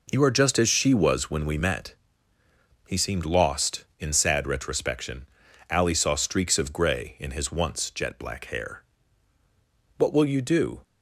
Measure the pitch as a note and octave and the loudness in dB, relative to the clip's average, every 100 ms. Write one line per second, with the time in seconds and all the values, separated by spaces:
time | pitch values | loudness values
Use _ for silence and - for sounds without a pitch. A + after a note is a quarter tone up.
0 | - B2 C#3+ A#2+ C3+ - A#2 - C#3 B2 | -2 2 4 6 4 4 2 2 4 4
1 | D2+ C2+ - D#2 D2+ D2+ F#2 D2+ - _ | 4 2 -2 -2 -2 0 -2 -2 -10 _
2 | _ _ _ _ _ _ _ _ _ F#2 | _ _ _ _ _ _ _ _ _ -4
3 | - F#2+ D#2+ F2+ D#2 C#2 - - _ _ | -2 -2 2 4 4 2 -4 -6 _ _
4 | D2+ D2+ - D2 C#2 C2+ - - - B1 | -2 0 2 0 -2 -4 -4 -6 -6 -8
5 | - B1+ - _ _ - - E2+ F2+ E2 | -10 -12 -16 _ _ -20 -2 0 2 2
6 | - D2 - F#2+ F#2 - C#2+ D2 E2 B1+ | 0 -2 -2 -2 0 -2 -2 0 0 0
7 | - - D2 D#2 - D#2 E2 - - - | -6 -12 -10 -8 -6 -2 -2 -2 -8 -6
8 | C2+ - B1+ A1+ - A#1 G#1+ - _ _ | -8 -8 -12 -10 -8 -8 -8 -14 _ _
9 | _ _ _ _ _ _ _ _ _ _ | _ _ _ _ _ _ _ _ _ _
10 | D3 D3 D3 C#3 B2+ E3 D2 A#1+ _ _ | 2 4 2 0 0 0 0 -6 _ _